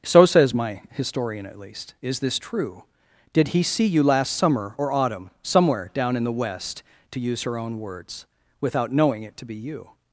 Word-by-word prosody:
So 175 +1 +10
says 170 -8 +6
my 115 -5 -3
historian, 120 -6 -5
at 95 - -16
least. 100 +2 -13
Is 130 0 -4
this 130 -1 -1
true? - - -6 0.5
Did 155 -2 +4
he 175 - +2
see 225 +6 +1
you 170 -8 +3
last 135 -2 +3
summer 115 - +1
or 140 -1 -2
autumn, 110 -9 -1
'somewhere 170 - +3
down 125 -2 -1
in 120 - -2
the 120 0 -1
west,' 95 -8 -6 0.3
to - - -7
use 120 -1 -3
her 120 -2 -4
own 115 -1 -7
words, 90 -5 -11 0.4
without 120 +2 -2
knowing 140 -7 +2
it 105 - -17
to - - -12
be 110 -2 -11
you?" 140 +7 -11
125 Hz, 195 wpm, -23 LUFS, 110-140 Hz, 0.5 s, So